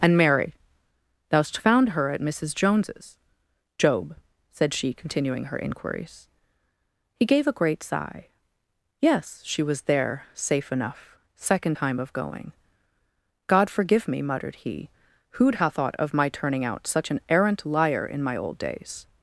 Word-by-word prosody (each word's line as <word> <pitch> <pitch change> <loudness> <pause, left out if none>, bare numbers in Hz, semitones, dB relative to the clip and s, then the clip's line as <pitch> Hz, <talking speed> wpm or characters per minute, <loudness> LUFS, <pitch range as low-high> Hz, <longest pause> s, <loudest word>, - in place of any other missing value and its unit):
"And 170 0 +7
Mary? 145 -5 +5 0.7
Thou'st 150 0 +3
found 245 +3 +5
her 150 -9 0
at 140 - -4
Missus 150 +1 -4
Jones's, 200 +1 0 0.6
Job?" - - +2 0.3
said 150 -3 0
she, 130 -1 -1
continuing 140 -4 -4
her - - -6
inquiries. - - -8 0.9
He 240 - +3
gave 280 +5 +4
a 290 - +3
great 160 -6 0
sigh. - - -6 0.7
"Yes, 310 -1 +2
she - - -2
was 150 -2 -2
there, 140 -1 0
safe 140 -2 -1
enough, 130 -3 -5 0.2
second 175 -5 +1
time 135 -4 -2
of 130 +2 -7
going. - - -8 0.9
God 195 +2 +5
forgive 210 +2 +2
me!" - - -3
muttered 135 -2 -4
he, - - -9 0.4
"who'd 260 +1 +4
ha' 160 -7 +1
thought 140 -4 -3
of 150 0 -2
my 145 -1 +3
turning 135 -3 -2
out 115 -5 -6
such 160 -1 0
an 145 - -1
arrant 200 +2 +3
liar 155 -1 +1
in 140 0 -5
my 125 -2 -2
old - - -6
days?" - - -8
150 Hz, 155 wpm, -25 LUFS, 140-195 Hz, 0.9 s, And